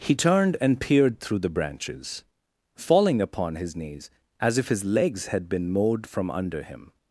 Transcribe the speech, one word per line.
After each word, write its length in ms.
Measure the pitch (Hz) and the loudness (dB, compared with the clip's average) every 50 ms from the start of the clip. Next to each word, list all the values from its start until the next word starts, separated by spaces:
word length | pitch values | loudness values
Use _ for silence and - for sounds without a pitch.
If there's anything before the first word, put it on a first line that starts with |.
He 140 | - - | 2 2
turned 440 | 147 123 - 165 185 196 196 190 170 - | 0 4 4 4 4 6 4 2 2 2
and 180 | 131 135 127 123 | 2 2 2 2
peered 400 | - - 147 139 139 131 113 - | 2 4 6 6 6 4 2 -2
through 220 | - - 107 101 | -6 -4 -2 -2
the 80 | 90 90 | -2 -2
branches, 720 | 80 85 78 73 69 - - - 64 67 - - - - _ _ _ _ _ _ _ _ _ _ _ | 0 -2 -4 -4 -6 -10 -10 -12 -12 -12 -12 -12 -14 -14 _ _ _ _ _ _ _ _ _ _ _
falling 440 | - - - 160 190 208 196 139 110 | -18 2 4 4 6 6 4 2 2
upon 360 | 98 - - - 90 82 80 | 0 0 -2 -4 -4 -4 -2
his 180 | 80 90 87 78 | -6 -8 -8 -6
knees 360 | 82 80 76 73 71 - - _ _ _ _ _ _ | -8 -10 -10 -12 -14 -16 -20 _ _ _ _ _ _
as 180 | - 117 113 | 0 2 2
if 120 | 131 120 - | 0 0 0
his 160 | 127 98 95 | -2 -2 0
legs 420 | 98 104 110 170 180 110 95 - | 0 0 2 0 0 -2 -6 -8
had 220 | - - 95 87 85 | -4 -4 -4 -2 -2
been 240 | 95 90 90 87 | -2 -2 -2 0
mowed 340 | 92 98 104 110 117 113 107 | 0 2 2 2 0 -2 -6
from 240 | - - 110 95 90 | -6 -6 -4 -4 -2
under 320 | 67 92 92 90 80 76 | -4 -4 -4 -4 -6 -8
him. 320 | 73 - 69 58 - - _ _ _ _ | -10 -10 -16 -18 -18 -20 _ _ _ _